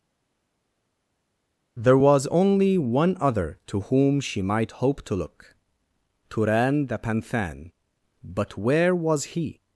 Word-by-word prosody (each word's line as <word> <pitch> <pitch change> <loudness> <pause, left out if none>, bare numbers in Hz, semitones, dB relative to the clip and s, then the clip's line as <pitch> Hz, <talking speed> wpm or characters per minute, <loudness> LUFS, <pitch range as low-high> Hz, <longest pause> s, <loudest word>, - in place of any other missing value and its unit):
There 130 +4 +6
was 140 0 +5
only 195 +2 +3
one 150 +6 +1
other 105 - -1
to 100 - -4
whom 140 +5 +2
she 125 -5 -5
might 105 +4 -3
hope 135 +1 -1
to 105 - -4
look 85 -6 -10 0.7
Turan 120 +7 +1
the 110 -4 -5
panthan; 100 - -5 0.5
but 100 +5 -7
where 155 - +2
was 160 -5 -2
he? 160 -7 -7
130 Hz, 115 wpm, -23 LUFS, 105-145 Hz, 0.7 s, There